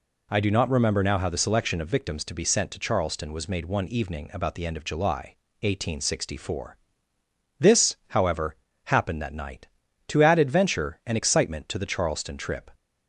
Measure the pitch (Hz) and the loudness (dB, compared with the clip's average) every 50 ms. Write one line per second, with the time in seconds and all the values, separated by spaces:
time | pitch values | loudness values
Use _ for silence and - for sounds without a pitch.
0 | _ _ _ _ _ _ 107 107 104 104 101 113 127 120 131 127 117 110 101 101 | _ _ _ _ _ _ 0 2 2 4 4 4 4 4 4 4 4 4 4 4
1 | 95 98 101 92 92 90 85 82 - - 104 117 - - - 85 78 78 - 139 | 4 4 2 2 0 -2 -2 -2 0 0 0 0 0 -2 -4 -4 -2 -2 -2 -2
2 | - - 78 76 - - 87 82 82 - - 107 90 69 - - - - 117 98 | -2 -4 -8 -8 -8 -10 -8 -6 -2 0 0 0 -2 -4 -6 -10 -4 -2 0 0
3 | 80 78 - - 85 76 78 80 78 87 95 87 82 87 98 101 92 80 120 120 | 0 -2 -4 -6 -8 -8 -6 -6 -4 -4 -4 -4 -4 -2 -2 -2 -2 -2 -2 -4
4 | 110 90 82 76 76 - - 92 85 80 - - 85 82 80 78 78 - 80 80 | -2 -2 -4 -8 -8 -10 -6 -4 -4 -4 -4 -4 -6 -4 -6 -6 -6 -6 -4 -2
5 | 95 95 73 65 - - _ _ _ _ _ _ - 104 98 - - 87 80 71 | 0 0 -2 -2 -6 -14 _ _ _ _ _ _ -2 -2 -2 -2 -4 -6 -6 -4
6 | - - - - - - 71 - - - 85 69 60 - - _ _ _ _ _ | -4 -4 -4 -4 -6 -10 -10 -10 -6 -6 -6 -6 -6 -12 -16 _ _ _ _ _
7 | _ _ _ _ _ _ _ _ _ _ _ _ 139 190 233 226 - - - _ | _ _ _ _ _ _ _ _ _ _ _ _ 6 6 8 8 4 0 -2 _
8 | _ _ - 113 95 90 82 82 78 76 - _ _ _ _ _ _ - 139 120 | _ _ 2 2 4 4 2 0 -2 -6 -6 _ _ _ _ _ _ 2 2 2
9 | - - 85 78 76 69 71 76 73 71 65 - - _ _ _ _ _ _ _ | 2 0 -6 -6 -6 -8 -8 -8 -10 -10 -12 -16 -20 _ _ _ _ _ _ _
10 | _ - - 147 151 156 170 170 147 131 131 180 196 180 - - 76 69 71 _ | _ -2 4 6 6 6 6 6 4 4 4 2 2 2 0 -2 -4 -4 -6 _
11 | _ - 113 110 - - - 165 143 - 78 76 69 - - 95 98 - - - | _ -4 -2 0 0 2 2 2 2 0 -4 -10 -8 -8 -6 -6 -4 -4 -2 -2
12 | 90 78 76 - - - 73 69 - - 78 62 - - - _ _ _ _ _ | -2 -2 -2 -4 -6 -10 -10 -8 -6 -6 -6 -8 -8 -18 -20 _ _ _ _ _
13 | _ | _